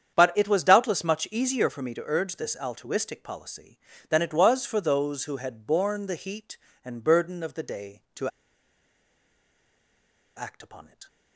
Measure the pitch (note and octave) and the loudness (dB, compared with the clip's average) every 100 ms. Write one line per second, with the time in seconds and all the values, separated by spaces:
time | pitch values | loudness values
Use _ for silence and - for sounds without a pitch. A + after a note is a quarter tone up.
0 | _ - F3 G3+ G3+ G3 D3+ G3+ A#3+ G3 | _ 4 6 4 2 2 8 8 6 -2
1 | E3 D#3 - A3 B3+ C4 D#3+ C#3+ B2+ A#2 | 0 -2 -2 -4 -2 0 0 0 -8 -8
2 | C3 D#3 F#3+ - D#3+ - C3+ A#2 A#2 F#3+ | -2 -2 -2 -6 -8 -6 -8 -8 -4 -4
3 | - - - F2 - - - _ _ - | -4 -10 -10 -12 -12 -16 -20 _ _ -20
4 | _ D#3+ E3+ D#3 G3 C4 - G#3+ D#3+ C#3 | _ 0 2 4 4 4 -2 -2 0 0
5 | D3 C#3 D3+ C3+ C3 A2+ A2 D#3+ G3+ G#3 | 0 -4 -6 -6 -8 -10 -2 0 0 -4
6 | G3+ F3 F#3+ G#3 _ - _ _ B2+ A#2+ | -6 -8 -8 -12 _ -20 _ _ -12 -4
7 | A2 E3+ E3+ F3+ D#3+ C#3 C3+ G#2+ G2+ G2+ | 4 4 4 -8 -8 -8 -8 -8 -10 -16
8 | _ - C3+ _ _ _ _ _ _ _ | _ -8 -8 _ _ _ _ _ _ _
9 | _ _ _ _ _ _ _ _ _ _ | _ _ _ _ _ _ _ _ _ _
10 | _ _ _ - A#2+ _ - - - _ | _ _ _ -12 -12 _ -20 -20 -20 _
11 | - _ _ | -20 _ _